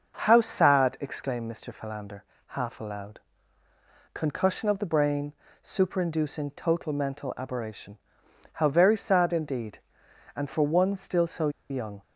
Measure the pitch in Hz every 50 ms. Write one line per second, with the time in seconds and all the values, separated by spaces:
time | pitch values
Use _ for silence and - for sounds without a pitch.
0 | _ _ - - - - 226 240 220 - - - 175 147 143 139 135 131 - -
1 | 143 - - - - 135 123 120 117 113 113 - - - 110 - - 90 92 107
2 | 101 98 104 98 _ _ _ _ _ _ - 143 127 117 - - 113 107 104 101
3 | 101 104 104 - _ _ _ _ _ _ _ _ _ _ _ _ _ _ _ -
4 | _ _ _ - 160 151 - - - 190 - - - 214 208 190 208 165 160 151
5 | 147 147 147 143 143 147 - _ _ - - _ - - - - 190 185 - 190
6 | 175 170 151 160 151 143 - - 147 143 _ - - 170 165 165 - 156 147 143
7 | 143 139 135 - - 131 - - 131 123 127 123 113 110 107 - - 104 107 _
8 | _ _ _ _ _ _ _ _ - - _ - 160 147 139 165 180 202 220 208
9 | - - 196 180 175 165 175 165 156 - 139 123 113 107 - - _ _ _ _
10 | _ _ - - - - - - 143 139 - 160 151 147 156 180 185 196 202 190
11 | - - - 175 170 165 - - 160 147 147 _ _ _ 139 131 113 107 104 98
12 | _ _ _